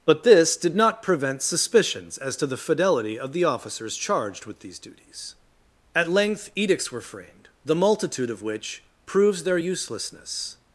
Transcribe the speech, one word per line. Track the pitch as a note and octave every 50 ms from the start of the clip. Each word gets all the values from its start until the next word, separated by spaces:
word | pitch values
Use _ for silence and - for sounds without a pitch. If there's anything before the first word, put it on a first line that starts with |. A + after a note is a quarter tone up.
| _
but | - D#3 D#3 -
this | A#3+ A3 E3+ E3 D#3+ -
did | - - F3 D#3
not | G3+ A3+ A3 A3 - -
prevent | - F3+ C#3+ C3+ C3+ C3+ C3+
suspicions | - - F3 D#3+ - - - A3 F3 - - F#2+ F2+ E2+ -
as | - C3+ C3+ A#2+
to | - D3+
the | C3+ B2+
fidelity | A#2 - - D#3+ C#3+ F3+ G3 E3 B2 G#2+ G#2+ A2 A#2+
of | C#3 C3+
the | C#3 F3 F3
officers | D#3 B2+ A2+ - A2 - - A2+ A2 -
charged | - - - G#3 D#3+ A2+ G2+ F#2 - -
with | A2 G2 _
these | - F#2+ E2+ -
duties. | - A2 - _ _ _ - - - - - _ _ _ _ _ _ _ _ _ _ _ _
At | E3 E3+ E3
length | F3+ G3+ G3+ G#3 G#3+ - - - _
edicts | F#3 G#3 G3 F3 - - -
were | B2+ A#2
framed, | - - - G2 F2 - _ - _ - _ _ _
the | C3 D#3
multitude | E3+ F#3+ G#3 G#3+ G3+ F#3 E3 - - B2+ A#2
of | A2+ G2
which | G#2 G#2+ G#2+ A2 - - - - _ _ _ _ _
proves | - - G3 G3+ G#3 G3 F3 D#3
their | F#3 F3+
uselessness. | F3 E3 F3+ F#3 E3+ - - A#2 G2+ - - - - - - - - - - - _ _ _